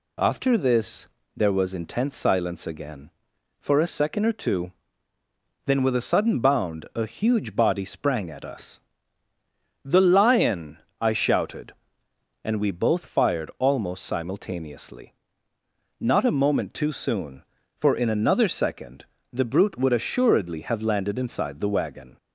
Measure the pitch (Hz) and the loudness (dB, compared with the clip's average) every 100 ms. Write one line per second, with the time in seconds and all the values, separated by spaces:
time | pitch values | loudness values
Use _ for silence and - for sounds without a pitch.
0 | _ - 98 127 254 226 135 117 104 - | _ 0 0 2 2 2 4 2 0 -10
1 | - _ _ - 104 95 92 92 82 - | -14 _ _ 0 2 2 0 -2 -4 -4
2 | 139 - 113 95 87 87 92 78 76 71 | -4 -2 0 0 -2 -6 -8 -8 -10 -12
3 | 76 _ _ _ _ _ - 143 165 - | -16 _ _ _ _ _ 0 0 0 -2
4 | 147 - 220 214 - 95 90 _ _ _ | -2 0 -2 -2 -2 -2 -2 _ _ _
5 | _ _ _ _ _ _ - 139 131 123 | _ _ _ _ _ _ -2 0 2 0
6 | - 185 220 151 127 139 90 80 - 117 | 2 2 2 2 2 2 -2 -6 -8 -4
7 | 110 - 226 240 120 101 110 95 98 - | -6 -2 0 0 0 2 2 2 -4 -4
8 | 143 123 87 71 71 - - - _ _ | -2 -2 -6 -10 -12 -12 -14 -18 _ _
9 | _ _ _ _ _ _ _ _ 143 175 | _ _ _ _ _ _ _ _ 2 4
10 | 185 190 220 247 139 90 78 76 _ _ | 6 6 6 4 2 0 -6 -14 _ _
11 | 113 110 - 98 82 76 57 - _ _ | -2 0 2 2 0 -8 -16 -20 _ _
12 | _ _ _ _ 110 110 104 90 113 175 | _ _ _ _ -4 0 -2 0 0 0
13 | - - 120 85 78 - 131 139 95 92 | -2 0 2 0 -6 -2 0 0 -2 -6
14 | - 87 82 101 - 90 80 71 - 62 | -4 -4 -4 -8 -6 -8 -8 -10 -12 -14
15 | 57 _ _ _ _ _ _ _ _ _ | -18 _ _ _ _ _ _ _ _ _
16 | 117 156 247 143 139 139 104 - 151 - | 2 2 2 2 2 2 -2 -4 -4 -2
17 | - 107 76 67 _ _ _ _ 147 127 | -2 -2 -4 -12 _ _ _ _ 0 2
18 | 117 107 117 202 208 - 95 - 62 69 | 0 2 2 2 0 0 -2 -2 -14 -16
19 | - _ _ 123 120 135 202 - 131 120 | -20 _ _ -4 0 2 2 2 2 2
20 | - - 254 131 87 80 - 110 110 104 | 0 0 4 2 0 -8 -4 -2 0 0
21 | 98 107 127 - 76 71 104 98 78 67 | 0 -2 -4 -4 -4 -2 0 0 -2 -8
22 | 65 - _ | -18 -20 _